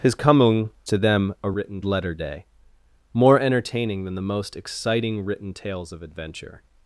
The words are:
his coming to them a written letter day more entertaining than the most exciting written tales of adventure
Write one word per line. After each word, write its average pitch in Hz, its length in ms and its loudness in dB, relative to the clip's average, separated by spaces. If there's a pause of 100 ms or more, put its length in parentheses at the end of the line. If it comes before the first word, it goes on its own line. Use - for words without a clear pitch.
his 127 140 4
coming 117 560 4 (140)
to 107 120 0
them 101 460 2
a 101 100 -2
written 98 320 -8
letter 92 300 -2
day 78 320 -10 (640)
more 127 280 6
entertaining 117 640 -2
than 92 100 -8
the 95 80 -6
most 101 340 -6
exciting 113 680 -4
written 98 300 -6
tales 90 380 -10
of 82 120 -14
adventure 80 580 -14 (240)